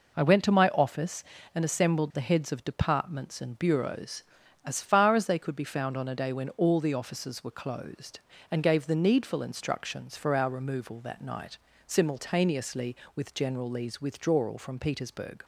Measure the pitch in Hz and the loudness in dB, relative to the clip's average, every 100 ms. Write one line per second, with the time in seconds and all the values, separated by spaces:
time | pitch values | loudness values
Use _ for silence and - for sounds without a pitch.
0 | _ - 143 202 202 196 185 - 139 - | _ 0 6 6 6 6 6 4 2 0
1 | 160 - - - - 165 165 - 170 160 | -4 -6 -14 -20 -8 -2 -2 4 4 4
2 | 151 143 127 170 143 131 - - - 147 | 0 -2 2 2 2 -4 -6 -2 0 2
3 | - 143 131 - 127 117 175 143 123 - | 0 -8 -8 -10 -10 -2 2 2 0 -6
4 | - - _ _ _ _ - - - 202 | -10 -14 _ _ _ _ -8 -8 4 6
5 | 208 226 202 170 - 143 143 143 135 131 | 6 4 2 -2 -2 -6 -6 -4 -4 -4
6 | 131 131 131 131 131 - 170 170 151 131 | -6 -4 -2 -2 -6 2 4 4 2 -2
7 | 117 107 135 123 - - 135 120 - - | -4 -10 -10 -10 -10 -8 -8 -8 -10 -14
8 | - - _ - - 165 160 160 139 160 | -18 -20 _ -20 -4 2 4 2 2 2
9 | 180 254 - 143 123 - - - - 135 | 4 4 2 -6 -6 -8 -4 -4 -4 -10
10 | 127 - 151 139 131 131 135 131 117 113 | -12 -6 0 0 0 -2 -4 -6 -8 -12
11 | 123 - 139 120 - - _ _ - - | -12 -10 -8 -10 -10 -16 _ _ 0 2
12 | 160 135 - 175 180 139 - 131 123 - | 2 -2 -2 2 2 2 -4 -6 -6 -8
13 | - - 139 - 131 127 123 123 120 - | -10 -8 -8 -4 -2 -2 -4 -4 -6 -6
14 | 139 - - 160 110 110 - 131 156 135 | -8 -4 2 2 2 -6 -10 -4 -4 -4
15 | 123 - - - | -6 -8 -10 -10